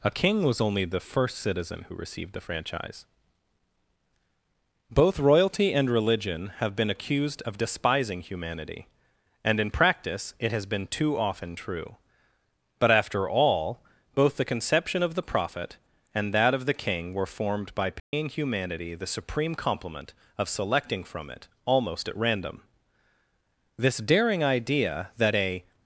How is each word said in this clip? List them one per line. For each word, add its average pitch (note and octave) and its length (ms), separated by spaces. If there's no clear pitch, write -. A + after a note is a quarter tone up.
A - 80
king G3+ 320
was C3+ 160
only G2+ 260
the F2 140
first - 380
citizen F2 500
who F2 80
received F2 380
the F#2 80
franchise. - 640
Both D#3 300
royalty F3 540
and C3+ 160
religion G#2 680
have G2+ 180
been G#2+ 140
accused C#3+ 540
of G2+ 140
despising A2+ 640
humanity, E2 640
and A2 160
in G#2+ 100
practice B2+ 720
it A2+ 120
has G#2 140
been G2 220
too D3+ 300
often F#2+ 380
true; - 440
but A#2 120
after G#2 360
all G#2+ 540
both C#3 240
the C3 80
conception D#3 560
of E3 140
the F3+ 80
prophet - 540
and G#2 180
that A2+ 220
of B2+ 140
the C3 80
king F2+ 400
were F#2+ 100
formed G#2 480
by F#2+ 160
paying D3 400
humanity F#2 640
the F2+ 140
supreme D#3 480
compliment E2 580
of G2+ 120
selecting G#2 540
from D2+ 280
it - 160
almost A#2+ 420
at - 100
random. G#2+ 440
This B2 200
daring F3+ 460
idea A#2 720
that G#2+ 180
a F#2 300